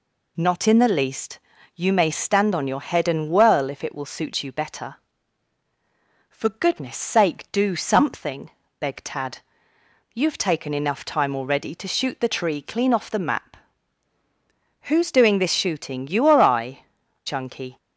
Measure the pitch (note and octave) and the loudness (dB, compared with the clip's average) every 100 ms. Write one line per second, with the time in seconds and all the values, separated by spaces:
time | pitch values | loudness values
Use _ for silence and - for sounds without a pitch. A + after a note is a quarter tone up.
0 | _ _ _ - F3 F3+ A3 A3+ A#3+ E3 | _ _ _ -2 -2 2 4 6 6 2
1 | C3+ C3+ - - _ _ _ - F3+ F#3+ | -2 -4 -14 -18 _ _ _ -4 0 2
2 | D#3+ - - G3+ G#3 F3 C3+ C3+ - F3 | 0 -2 0 2 2 0 -4 -6 -2 0
3 | E3+ D#3+ D#3 F3+ A3+ E3 C3+ C#3+ D#3 C#3+ | 2 -2 0 4 6 4 0 -6 -8 -8
4 | C#3+ - D#3+ - C#3 C#3 D3+ - C3 - | -12 -8 -6 -6 -8 -8 -8 -8 -12 -14
5 | _ _ _ _ _ _ _ _ _ _ | _ _ _ _ _ _ _ _ _ _
6 | _ _ _ _ A3 _ E4+ E4+ B2+ - | _ _ _ _ -4 _ 0 0 -10 -10
7 | - A#3 G3 - - G3+ G3+ F3 - G#3 | 0 4 4 0 -6 -2 0 -2 2 2
8 | D4 - D3+ C#3 D#3 _ _ _ C#3+ - | 2 -2 -10 -10 -16 _ _ _ -8 -8
9 | - C#3+ C3 - _ _ _ _ _ _ | -10 -6 -6 -10 _ _ _ _ _ _
10 | _ A3 D4+ - G3 E3 D3 D3 D3 C#3 | _ -4 -4 -2 -2 -2 -2 -2 -2 -4
11 | - D#3 C#3 C#3 C3 C#3+ - E3+ F#3+ - | -6 -2 -2 -2 -2 -2 -2 -10 -6 -4
12 | C4 - A3+ - E3+ D3 - A3+ B3+ A3+ | -4 -2 -4 -2 -4 -4 -6 -2 2 0
13 | - G#3 D#3 A#2 _ - _ _ _ _ | -2 -4 -2 -4 _ -20 _ _ _ _
14 | _ _ _ _ _ _ _ _ - D#4+ | _ _ _ _ _ _ _ _ -2 0
15 | F4 C4 A3+ G3+ F#3 - F#3 D#3 - B2+ | 2 4 6 4 0 0 -2 -4 -8 -8
16 | C#3 G3 D4 D4 D3+ A#2+ A#2 B2+ _ _ | -2 2 4 6 6 4 -2 -14 _ _
17 | _ _ - C#3 C3 - B2+ B2+ _ | _ _ -6 -6 -6 -10 -12 -12 _